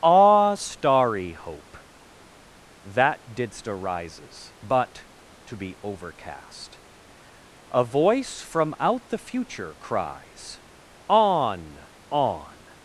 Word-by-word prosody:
Ah 205 Hz, +4 st, +8 dB
starry 115 Hz, -, +1 dB
Hope! 80 Hz, -, -16 dB, 1.0 s
that 100 Hz, +3 st, 0 dB
didst 120 Hz, -3 st, -8 dB
arises 90 Hz, -4 st, -9 dB
But 125 Hz, +4 st, -1 dB, 0.4 s
to -, -, -14 dB
be 95 Hz, -2 st, -11 dB
overcast! 90 Hz, -5 st, -14 dB, 0.9 s
A 125 Hz, -, +3 dB
voice 195 Hz, -, +1 dB
from 155 Hz, -2 st, -2 dB
out 225 Hz, +4 st, -1 dB
the 230 Hz, -, -4 dB
future 250 Hz, +2 st, -8 dB
cries, -, -, -8 dB, 0.5 s
"On! 95 Hz, -, +2 dB, 0.3 s
on!" -, -, -3 dB
125 Hz, 90 wpm, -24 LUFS, -, 1.0 s, Ah